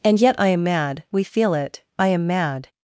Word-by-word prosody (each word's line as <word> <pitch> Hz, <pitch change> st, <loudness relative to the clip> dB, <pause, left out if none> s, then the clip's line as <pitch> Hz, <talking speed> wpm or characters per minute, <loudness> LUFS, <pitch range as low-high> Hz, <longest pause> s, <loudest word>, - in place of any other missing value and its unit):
And 210 Hz, 0 st, +4 dB
yet 255 Hz, +2 st, +5 dB
I 200 Hz, -, +3 dB
am 180 Hz, -2 st, +2 dB
mad; 160 Hz, -4 st, -2 dB
we 195 Hz, 0 st, 0 dB
feel 215 Hz, -1 st, 0 dB
it, 145 Hz, -3 st, -5 dB, 0.2 s
I 190 Hz, -, +3 dB
am 180 Hz, -2 st, +1 dB
mad. 155 Hz, -8 st, -2 dB
180 Hz, 230 wpm, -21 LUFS, 155-195 Hz, 0.2 s, yet